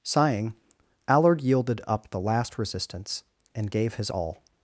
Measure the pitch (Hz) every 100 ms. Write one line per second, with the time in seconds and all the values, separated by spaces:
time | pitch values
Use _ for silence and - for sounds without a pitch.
0 | - 151 151 107 110 - _ _ _ _
1 | - 139 170 165 131 131 123 113 - 107
2 | - 95 98 113 120 - 104 95 - 92
3 | 95 - _ _ _ - 104 107 113 -
4 | 104 95 82 - _ _